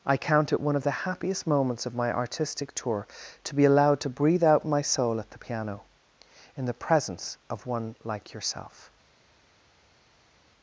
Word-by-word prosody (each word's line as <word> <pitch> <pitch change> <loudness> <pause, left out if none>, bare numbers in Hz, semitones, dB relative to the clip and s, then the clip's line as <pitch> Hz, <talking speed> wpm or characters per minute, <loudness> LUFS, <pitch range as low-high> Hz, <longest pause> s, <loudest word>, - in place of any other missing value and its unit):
I 140 0 +3
count 150 0 +2
it - - +3
one 145 0 0
of 140 - -1
the 145 - +1
happiest 185 +4 -3
moments 135 -7 +1
of 125 - -6
my 120 0 0
artistic 140 +3 -4
tour 110 -5 -3 0.4
to - - -7
be 145 0 +6
allowed 145 0 +6
to 145 - -3
breathe 155 +7 +2
out 155 -1 +6
my 145 -2 +1
soul 120 -5 +1
at 105 - -12
the - - -17
piano, 110 -4 -7 0.7
in 130 - -5
the 120 - -2
presence 120 - -1
of - - -8
one 115 -2 -5
like 105 -3 -7
yourself. - - -7
140 Hz, 170 wpm, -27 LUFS, 120-150 Hz, 0.7 s, be